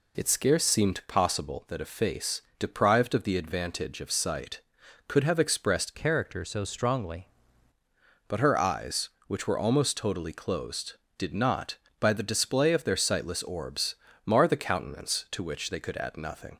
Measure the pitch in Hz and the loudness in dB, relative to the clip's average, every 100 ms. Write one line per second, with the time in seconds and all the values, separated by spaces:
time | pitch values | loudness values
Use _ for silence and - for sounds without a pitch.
0 | _ - - - 127 165 - - 101 87 | _ -4 0 2 4 4 4 4 4 0
1 | - 98 90 - 73 67 - 80 78 - | 0 4 4 2 -4 -8 -8 -8 -8 -2
2 | 107 - - - _ _ - - 104 113 | -2 -2 -4 -6 _ _ -6 4 6 6
3 | 120 120 - 90 82 90 87 - 90 - | 6 0 2 -2 -2 -4 -4 -4 -8 -8
4 | 76 - 90 73 67 - _ _ - - | -4 -2 -2 -4 -8 -14 _ _ -20 -20
5 | - 143 139 165 156 - 104 90 - - | 0 0 2 2 2 0 0 0 -2 -2
6 | 151 156 98 90 82 107 98 - 120 131 | 0 0 -2 -8 -6 -4 -6 -2 0 0
7 | 92 85 - _ _ _ _ _ _ _ | -4 -10 -12 _ _ _ _ _ _ _
8 | _ _ _ 104 143 117 95 64 60 - | _ _ _ 2 2 4 2 0 -4 -6
9 | - _ _ 98 - 101 107 139 135 - | -6 _ _ -4 0 0 4 4 2 0
10 | 107 90 82 - - 87 60 - - - | -2 -2 -6 -6 -4 -4 -4 -8 -10 -16
11 | _ - 82 95 127 104 - - _ _ | _ -8 -4 0 0 0 -4 -14 _ _
12 | 110 107 104 107 - 131 156 165 - - | 2 2 -2 -2 0 2 4 2 0 0
13 | - 95 85 87 - 87 67 71 - - | 2 0 -2 -6 -6 -6 -6 -4 -4 -6
14 | - - - 113 170 - - 90 69 69 | -20 -12 4 6 6 2 0 -2 -2 -12
15 | - - - - 82 73 - 85 - - | -4 -4 -4 -8 -6 -6 -6 -6 -6 -6
16 | 64 - 78 73 - | -6 -6 -10 -10 -14